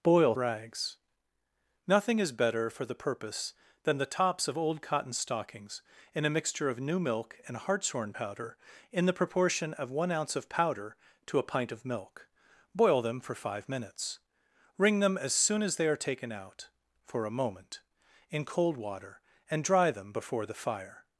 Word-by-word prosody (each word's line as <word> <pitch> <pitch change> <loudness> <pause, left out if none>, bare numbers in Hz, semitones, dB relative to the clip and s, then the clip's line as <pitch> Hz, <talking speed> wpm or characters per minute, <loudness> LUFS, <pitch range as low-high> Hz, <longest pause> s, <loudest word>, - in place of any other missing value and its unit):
Boil 170 -1 +8
rags 115 -3 -2 0.9
(nothing 205 +3 +5
is 185 -8 +2
better 115 -1 +2
for - - -6
the - - -6
purpose - - -4 0.3
than 155 -2 +3
the 140 - -2
tops 185 -1 +3
of - - -3
old 160 -2 -1
cotton 145 -4 -1
stockings) 105 -3 -4 0.3
in 150 -1 0
a - - +5
mixture 155 -2 0
of 125 -1 -5
new 160 +7 0
milk 115 -7 -3
and 120 - -8
hartshorn 135 - -1
powder, 100 0 -8 0.3
in 175 +1 +2
the 185 - +5
proportion 180 -3 +2
of 125 - -6
one 165 +6 0
ounce 155 -3 -1
of - - -5
powder 145 -11 0 0.3
to - - 0
a - - +3
pint 125 -4 -2
of 115 +2 -11
milk; 115 -7 -7 0.5
boil 195 - +6
them 115 +2 -3
for 125 - -7
five 105 +1 -7
minutes; 130 -3 -5 0.6
wring 205 +1 +6
them 195 -1 +5
as 135 -8 -2
soon 210 +10 +6
as 200 -5 +1
they 165 -1 +3
are 150 - +4
taken 130 -5 -4
out, 95 -2 -13 0.4
for 115 - -3
a 110 +4 -5
moment, 95 -9 -4 0.5
in 150 0 -2
cold 170 -1 +1
water, 100 -4 -10 0.3
and 155 -1 0
dry 185 -2 +6
them 100 -5 -8
before - - -4
the - - -9
fire. - - -6
140 Hz, 180 wpm, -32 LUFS, 115-175 Hz, 0.9 s, Boil